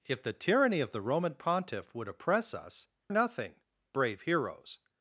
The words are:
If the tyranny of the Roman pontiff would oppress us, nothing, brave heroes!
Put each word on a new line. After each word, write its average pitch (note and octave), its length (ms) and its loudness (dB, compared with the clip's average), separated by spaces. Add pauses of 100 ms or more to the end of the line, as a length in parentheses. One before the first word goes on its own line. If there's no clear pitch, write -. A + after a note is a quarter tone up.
If - 180 -4
the A2 100 -2
tyranny A3 480 4
of A#2 100 -2
the G#2+ 100 -4
Roman D3 340 0
pontiff E3+ 580 -4
would A2+ 140 -6
oppress G3+ 460 0
us, E2+ 340 -12 (240)
nothing, G#3 500 -2 (300)
brave A#2+ 320 0
heroes! C#3 560 -2 (220)